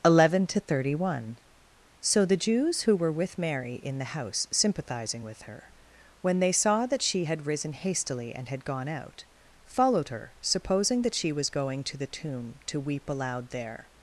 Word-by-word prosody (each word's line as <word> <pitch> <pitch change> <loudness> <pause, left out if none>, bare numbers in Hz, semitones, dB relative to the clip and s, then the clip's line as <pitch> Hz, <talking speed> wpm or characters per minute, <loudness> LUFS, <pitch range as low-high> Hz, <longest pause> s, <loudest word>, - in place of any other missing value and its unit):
Eleven 165 +3 +8
to 205 - +1
thirty 150 0 0
one 115 -6 -7 0.6
So 205 -2 +5
the 190 -2 +3
Jews 265 - +2
who 220 -3 +5
were 170 -4 +1
with 175 +4 -3
Mary 135 -8 -3
in 135 +1 -7
the 135 +4 -6
house 155 - -2
sympathizing 120 - +1
with 110 0 -14
her, - - -17 0.5
when 185 0 +2
they 185 0 +4
saw 215 +6 +5
that 270 -1 -1
she 185 -4 +2
had 155 -2 -4
risen 150 0 -2
hastily 135 -8 -3
and 130 -1 -10
had 135 0 -7
gone 135 -1 -5
out, 160 - -9 0.4
followed 255 - +3
her, 115 -3 -11
supposing 200 +6 +2
that 235 -2 0
she 165 -4 0
was 145 -2 0
going 135 -1 -3
to 145 +2 -5
the 140 -1 -5
tomb 130 -5 -9
to 150 - -3
weep 145 0 -5
aloud 125 -3 -4
there. 115 -3 -9
150 Hz, 185 wpm, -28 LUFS, 130-190 Hz, 0.6 s, Eleven